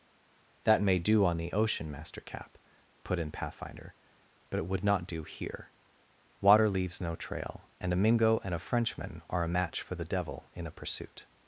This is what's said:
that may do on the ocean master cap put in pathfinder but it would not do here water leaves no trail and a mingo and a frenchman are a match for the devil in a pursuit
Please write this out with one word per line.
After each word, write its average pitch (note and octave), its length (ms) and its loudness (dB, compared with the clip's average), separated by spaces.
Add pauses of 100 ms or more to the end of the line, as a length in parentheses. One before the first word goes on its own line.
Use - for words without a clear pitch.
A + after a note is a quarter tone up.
(640)
that A2 180 4
may F#2+ 180 4
do G#2 240 4
on E2+ 140 4
the E2 160 -4
ocean G2+ 360 0
master D2 300 -10
cap - 380 -12 (440)
put F2 160 -2
in D#2 140 -4
pathfinder - 600 -8 (560)
but G2 80 -2
it E2+ 80 -2
would F#2 180 -2
not G2 240 2
do D#2+ 160 -4
here - 480 -8 (720)
water G#2+ 260 8
leaves F#2+ 320 -2
no E2 160 -2
trail - 540 -8 (100)
and F2+ 140 0
a F2+ 40 2
mingo A2 460 4
and F#2+ 100 -2
a E2+ 120 -4
frenchman F#2+ 680 -4
are F2 140 0
a E2 40 0
match F2 340 -2
for - 120 -6
the E2+ 100 -4
devil E2 500 -4
in E2+ 120 -6
a D2+ 60 -8
pursuit - 540 -10 (220)